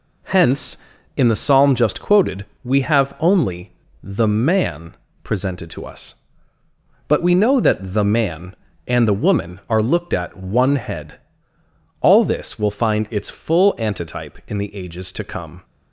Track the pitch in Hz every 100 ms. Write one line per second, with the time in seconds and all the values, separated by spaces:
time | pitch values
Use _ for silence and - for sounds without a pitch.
0 | _ _ - 190 135 139 - - - _
1 | _ - 120 110 - 135 143 120 113 -
2 | - 208 113 87 - _ 120 139 131 147
3 | 135 - 165 196 107 87 87 _ _ _
4 | - 95 107 104 131 190 104 76 82 -
5 | _ _ - 101 95 90 82 - 69 -
6 | - - _ _ _ _ _ _ _ _
7 | _ 156 175 180 220 277 156 - 95 104
8 | 104 113 101 78 90 - _ _ - 123
9 | 110 101 156 151 87 92 _ 110 110 170
10 | - 92 87 - 92 113 131 143 - 85
11 | 76 - _ _ _ _ _ _ _ _
12 | 143 208 170 82 - - 104 - 110 107
13 | 107 107 - - - 165 196 - 110 95
14 | 85 82 78 - - 104 101 101 90 85
15 | 92 - 104 95 82 87 _ _ _